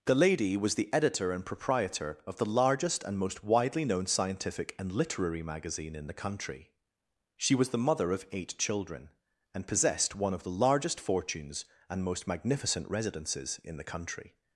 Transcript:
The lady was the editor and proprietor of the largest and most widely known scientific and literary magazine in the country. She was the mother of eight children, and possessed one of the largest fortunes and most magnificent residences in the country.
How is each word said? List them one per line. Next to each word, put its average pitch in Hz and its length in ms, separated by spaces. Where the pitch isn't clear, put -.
The 131 100
lady 135 420
was 101 160
the - 180
editor 131 400
and 92 140
proprietor 92 800
of 92 120
the 107 120
largest 135 540
and 101 160
most 95 240
widely 120 420
known 92 220
scientific 92 720
and 95 120
literary 90 520
magazine 78 520
in 73 120
the - 120
country. 98 520
She - 160
was 127 160
the 117 140
mother 131 280
of 95 200
eight 92 260
children, 90 520
and 92 140
possessed - 480
one 101 180
of 87 80
the 90 160
largest 139 420
fortunes 80 680
and 92 160
most 90 220
magnificent 101 640
residences 80 760
in 80 140
the 71 60
country. - 500